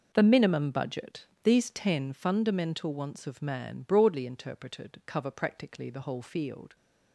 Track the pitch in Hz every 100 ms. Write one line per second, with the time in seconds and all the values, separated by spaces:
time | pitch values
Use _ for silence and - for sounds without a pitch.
0 | _ - 214 254 208 156 143 135 127 -
1 | - - _ _ 220 247 - - 202 156
2 | 135 135 180 202 220 190 165 160 165 143
3 | 143 - - 127 147 131 120 127 131 202
4 | 220 151 123 123 - - 131 - - -
5 | - 156 135 - 214 - 147 - 127 131
6 | 135 123 120 175 143 107 - _ _ _
7 | _